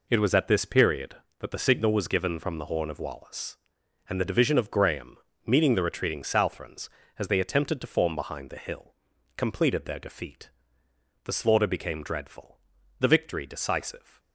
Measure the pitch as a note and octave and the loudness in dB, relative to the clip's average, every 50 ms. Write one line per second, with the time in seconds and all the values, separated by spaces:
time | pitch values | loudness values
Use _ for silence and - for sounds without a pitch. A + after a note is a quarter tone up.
0 | _ _ A#2+ G#2+ G#2 F#2+ G2 F#2+ - - A2 G2 - _ - B2+ B2 F#2 D2+ C#2 | _ _ 2 4 4 4 4 2 4 4 2 2 2 _ 4 6 6 6 4 -2
1 | C2+ - - - _ _ _ _ - - - - - - B2+ - A2 G#2+ G#2+ G#2+ | -6 -12 -14 -20 _ _ _ _ -10 -8 -6 -2 2 2 2 4 4 2 2 2
2 | F#2 - - F2+ F2 F2 E2+ E2 - F#2 E2 D#2 D2 - E2+ D#2+ D#2 D#2 D2+ D#2+ | 0 2 0 0 0 0 -2 -2 -4 -4 -4 -4 -6 -4 -2 -2 -2 -4 -6 -6
3 | D#2+ C#2 A#1+ - - - - - - - - _ _ _ _ _ _ _ _ _ | -8 -8 -8 -10 -16 -14 -10 -10 -10 -10 -12 _ _ _ _ _ _ _ _ _
4 | _ - F#2+ F#2 F#2 F2 F2+ A2+ B2 A#2+ D3+ C3+ G#2+ - - G2+ G2 F2 D#2 C#2 | _ -6 -4 -2 -2 0 2 2 2 4 2 0 0 0 0 2 2 2 2 -2
5 | B1 B1 A#1+ - _ _ _ _ _ - A#2+ D3+ D#3+ C#3+ A#2 F#2+ F2 E2+ - - | -8 -16 -20 -20 _ _ _ _ _ 2 2 4 4 4 2 2 2 0 -2 -2
6 | A#2 A#2+ D#2 D2 C2+ - - G#2+ G2 E2+ - - C2+ A1+ - - - - _ _ | -4 -4 -4 -6 -8 -2 0 0 0 0 -2 -8 -18 -16 -14 -16 -16 -16 _ _
7 | _ _ _ - G#2 - G2+ F#2+ F#2 - - C#3+ D3 - D#3 B2+ - - - - | _ _ _ -8 -2 0 0 0 0 0 0 -2 0 0 -4 -6 -6 -4 0 0
8 | F2+ E2+ D#2+ D2+ D2 - D#2 C#2+ C#2 C2 - C#2+ - - E2 - - - _ _ | 0 2 0 -4 -6 -6 -8 -10 -10 -12 -12 -10 -8 -8 -8 -8 -12 -20 _ _
9 | _ _ _ _ _ _ _ - B2+ A2+ - - E3+ C#3 F#2+ E2 D2 - D2 C#2+ | _ _ _ _ _ _ _ -4 -4 -4 0 0 0 2 2 -2 -4 -4 -8 -8
10 | - - - - - D2+ - _ - - _ _ _ _ _ _ _ _ _ _ | -8 -12 -12 -10 -12 -12 -12 _ -20 -20 _ _ _ _ _ _ _ _ _ _
11 | _ _ _ _ _ - G#2 - - A2+ A2 G#2+ G#2+ F#2+ F#2 F2 - F2+ D#2+ D#2 | _ _ _ _ _ -2 -2 2 4 4 6 6 4 2 0 -4 -2 -6 -6 -6
12 | D2+ - E2+ D2+ C#2 - - - - - - _ _ _ _ _ _ _ _ _ | -6 -6 -6 -6 -8 -10 -18 -20 -20 -20 -20 _ _ _ _ _ _ _ _ _
13 | B2+ A#2+ D3 D#3 - - - D#2+ C#2 C#2 - - - - F2+ D#2+ - - - - | 4 4 4 4 2 -4 -6 -6 -6 -6 -8 -6 -2 -2 -2 -2 -2 -6 -12 -12
14 | _ - - _ _ _ | _ -20 -20 _ _ _